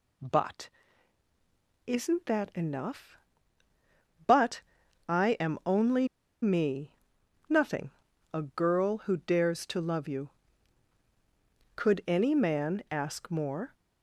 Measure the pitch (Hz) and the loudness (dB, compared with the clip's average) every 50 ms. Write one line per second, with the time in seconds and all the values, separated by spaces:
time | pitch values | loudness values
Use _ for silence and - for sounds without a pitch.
0 | _ _ _ _ 135 127 - 151 - - - - - - _ _ _ _ _ _ | _ _ _ _ -8 0 0 0 0 0 -10 -16 -20 -20 _ _ _ _ _ _
1 | _ _ _ _ _ _ _ _ _ _ _ _ _ _ _ _ _ - 247 240 | _ _ _ _ _ _ _ _ _ _ _ _ _ _ _ _ _ -4 -4 -2
2 | - - 339 349 _ - 226 214 202 190 - 175 170 156 139 131 135 214 277 - | 0 -2 -2 -2 _ -2 -2 -2 -2 -4 -4 -4 -4 -2 -2 -4 -4 -6 -8 -10
3 | - - - - _ _ _ _ _ _ _ _ _ _ _ _ _ _ _ _ | -18 -20 -20 -20 _ _ _ _ _ _ _ _ _ _ _ _ _ _ _ _
4 | _ _ _ _ 160 - 240 285 233 240 - - _ _ _ _ _ _ _ _ | _ _ _ _ 6 6 6 6 6 2 -2 -10 _ _ _ _ _ _ _ _
5 | _ - 170 175 190 226 240 - 165 160 151 - _ - 190 208 226 240 254 254 | _ -2 0 2 2 2 2 0 0 -2 -2 -2 _ 0 2 2 2 2 2 2
6 | 262 254 _ _ _ _ _ _ 233 208 185 170 160 143 135 135 151 - _ _ | 0 -2 _ _ _ _ _ _ 0 2 2 2 2 0 -2 -4 -8 -12 _ _
7 | _ _ _ _ _ _ _ _ _ _ 302 311 269 - - - - 143 _ _ | _ _ _ _ _ _ _ _ _ _ 2 2 2 2 -4 -8 -8 -12 _ _
8 | _ _ _ _ _ _ - 160 151 139 _ - 170 170 175 180 190 202 214 214 | _ _ _ _ _ _ -6 -6 -6 -6 _ 0 0 2 2 2 2 0 -2 -4
9 | - - 190 156 _ - 175 175 170 170 170 - - - - 185 165 165 165 160 | -2 -4 -4 -4 _ 0 2 2 2 2 0 -2 -8 -6 -6 -4 -2 -2 -2 -4
10 | 143 151 139 135 143 143 _ _ _ _ _ _ _ _ _ _ _ _ _ _ | -4 -4 -6 -6 -8 -10 _ _ _ _ _ _ _ _ _ _ _ _ _ _
11 | _ _ _ _ _ _ _ _ _ _ _ _ _ _ _ - - 214 202 185 | _ _ _ _ _ _ _ _ _ _ _ _ _ _ _ -2 2 2 2 2
12 | - - 175 175 220 277 311 294 226 165 156 147 147 156 185 208 - _ 160 151 | 0 -2 0 2 2 2 2 2 2 2 2 0 0 -2 -4 -4 -6 _ -4 -4
13 | 143 151 - - - - 170 160 151 139 135 160 226 - _ _ _ _ _ _ | -4 -4 -8 -12 -8 -6 -4 -4 -2 -4 -4 -6 -8 -10 _ _ _ _ _ _